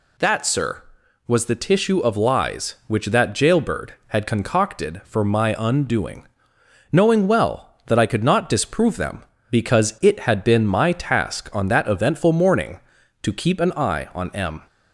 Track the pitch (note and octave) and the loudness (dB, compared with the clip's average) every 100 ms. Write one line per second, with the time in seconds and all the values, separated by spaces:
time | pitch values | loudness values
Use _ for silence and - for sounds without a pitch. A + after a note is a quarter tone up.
0 | _ _ F#3 G#3+ - - C2+ - - _ | _ _ -2 0 -2 -2 -4 -8 -16 _
1 | _ _ - A#2 - A#2 - F#3+ - F#3+ | _ _ 0 0 0 -4 0 0 2 0
2 | A#2+ G2+ A2+ B2+ C2 G1+ - - - G#2+ | 0 0 0 2 -2 -6 -10 -12 -4 -4
3 | G#2 A#2 G#2+ G2+ D3 F3 G#2+ D#2 - - | 0 0 0 2 2 2 0 -8 -10 -20
4 | _ A2 G#2 G#2+ F#2 F3+ G3 - D2+ F2+ | _ -4 -2 -4 -2 -2 -2 -4 -10 -10
5 | - A2 G#2 G#2 A2 G#2 A2+ C#3 C3 A#2 | -4 -2 0 0 0 0 0 0 0 -2
6 | C2+ G1+ - _ _ _ _ _ _ D#3 | -2 -12 -20 _ _ _ _ _ _ 2
7 | A3 A3 F#3+ A3+ G#2+ - - _ - A#2 | 4 4 2 2 0 -4 -16 _ 0 2
8 | A2+ A2 A#2+ G#3 - A2 - - A3+ D#3+ | 2 2 2 0 0 -2 -2 0 0 0
9 | C#2+ - - _ _ A#2+ A2+ A#2 G#2+ - | -6 -8 -18 _ _ -2 2 2 2 2
10 | G3+ G3 - G#2 A#2 A2+ G#2+ F#2+ D#3+ F3 | 2 2 -2 0 2 2 2 2 0 -2
11 | - B2 C2 - - G#2+ F#2+ B2 - F#2+ | -2 -2 -2 -8 -8 -4 0 0 0 0
12 | A2+ D#3 E3+ E3 F#3 C#3+ B1+ D#2 _ _ | 0 2 0 4 2 2 -2 -12 _ _
13 | _ _ - G2+ E3 F#3 F3 E3 B2+ D2+ | _ _ -6 -2 -2 0 -2 0 -2 -2
14 | C2+ F2+ F2+ G#2 F2 D#2 _ _ _ | -6 -8 -8 -6 -8 -8 _ _ _